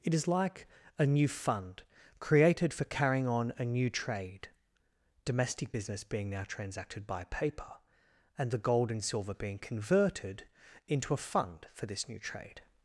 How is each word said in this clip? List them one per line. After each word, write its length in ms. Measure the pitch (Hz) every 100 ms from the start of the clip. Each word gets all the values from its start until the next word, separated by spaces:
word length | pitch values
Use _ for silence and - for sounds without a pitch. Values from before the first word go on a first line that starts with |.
It 100 | -
is 120 | 160 175
like 400 | 180 190 - - - - -
a 80 |
new 220 | 143 143 147
fund, 560 | - - 107 92 92 - _ - -
created 540 | - 151 160 170 165
for 120 | -
carrying 420 | 135 - 139 131 127
on 260 | 117 120 -
a 60 |
new 260 | 120 123 127
trade; 560 | - - 104 92 95 - _ _ _ _ _ _ _ -
domestic 500 | 123 123 - 131
business 320 | 117 101 101
being 260 | - 110 98
now 140 | 98
transacted 640 | 95 - 98 95 - 110 101
by 160 | 92
paper, 540 | 87 - 151 - - - _ _ _ _ _ -
and 140 | 127
the 60 | 113
gold 340 | 123 120 117
and 100 | 113
silver 320 | 101 113 98
being 240 | 95 104 98
converted 920 | - 113 104 190 196 - 98 98 - _ - - -
into 280 | 143 -
a 100 | 143
fund 420 | - 196 101 80 -
for 140 | - 104
this 240 | 101 -
new 100 | 110
trade. 420 | - - - - - _